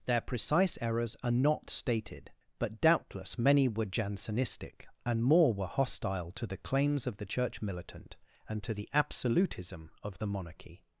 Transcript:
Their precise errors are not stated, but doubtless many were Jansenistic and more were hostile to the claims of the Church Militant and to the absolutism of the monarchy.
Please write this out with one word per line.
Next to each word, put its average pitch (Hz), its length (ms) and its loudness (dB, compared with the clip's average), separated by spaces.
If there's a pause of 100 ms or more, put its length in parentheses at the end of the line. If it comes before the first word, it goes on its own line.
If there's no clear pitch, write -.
Their 120 160 0
precise 156 600 0
errors 117 420 -2
are 120 80 2
not 131 380 2
stated, - 640 -4 (280)
but 110 220 -4
doubtless - 560 2
many 139 300 6
were 110 180 0
Jansenistic 104 1000 -2 (200)
and 113 180 0
more 139 300 6
were 98 140 -2
hostile 95 640 -2
to - 160 -4
the 95 100 -4
claims 143 500 0
of 110 100 -6
the 101 80 -6
Church - 360 -2
Militant - 560 -8 (300)
and 107 160 -4
to 113 100 -2
the 104 200 -6
absolutism 120 1000 -2 (120)
of 101 140 -8
the 107 100 -4
monarchy. 87 560 -8 (160)